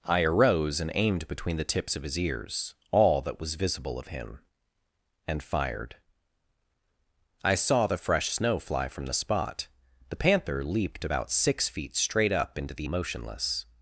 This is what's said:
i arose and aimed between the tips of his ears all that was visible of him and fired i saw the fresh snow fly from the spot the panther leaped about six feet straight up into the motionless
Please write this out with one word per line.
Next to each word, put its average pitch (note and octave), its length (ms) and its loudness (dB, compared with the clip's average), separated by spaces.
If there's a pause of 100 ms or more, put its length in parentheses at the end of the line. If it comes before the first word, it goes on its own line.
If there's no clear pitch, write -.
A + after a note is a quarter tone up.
i F2 200 2
arose E2 560 4
and D#2+ 160 -2
aimed F#2+ 320 2
between E2 300 -4
the D#2 60 -2
tips - 320 -2
of C#2+ 60 -6
his C#2 160 -6
ears C#2+ 560 -4 (180)
all F2+ 300 6
that C2+ 180 -8
was D#2 160 -6
visible C2 440 -2
of - 80 -12
him A1+ 320 -10 (880)
and D2+ 160 -2
fired B1 540 -2 (1500)
i F#2+ 120 4
saw A#2+ 320 4
the F#2+ 100 0
fresh E2 320 2
snow A2 300 0
fly C2+ 280 -2
from C2+ 180 -8
the B1+ 80 -4
spot - 540 -2 (420)
the - 60 -4
panther E2 480 2
leaped F#2 420 -2
about C#2+ 260 -2
six - 380 0
feet - 280 -8
straight G#2+ 360 2
up - 260 -2
into C#2 160 -6
the C#2+ 160 -6
motionless B1 800 -4 (160)